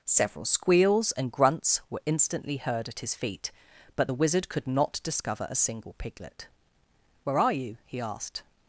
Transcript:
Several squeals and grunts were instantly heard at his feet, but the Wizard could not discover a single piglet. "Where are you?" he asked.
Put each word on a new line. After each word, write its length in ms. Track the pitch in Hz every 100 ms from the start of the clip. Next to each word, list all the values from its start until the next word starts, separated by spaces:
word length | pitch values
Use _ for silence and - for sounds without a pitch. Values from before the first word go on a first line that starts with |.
Several 400 | - - 104 -
squeals 680 | - - - 175 190 208 226
and 200 | - 127
grunts 480 | - 135 160 - - -
were 100 | - -
instantly 500 | 156 - 170 139 139
heard 320 | - 117 117
at 120 | -
his 120 | 123
feet, 380 | - 120 95 - _ _ - -
but 140 | - -
the 60 |
Wizard 340 | 127 156 180 180
could 180 | 151 131
not 360 | 131 147 -
discover 420 | - - - 107 98
a 60 | -
single 360 | - 113 -
piglet. 560 | - 117 - 92 - - _ _ _ _ _ _ _ -
"Where 120 | 139
are 160 | 247
you?" 260 | 147 123 117
he 160 | _ 127
asked. 440 | 113 - - - _ _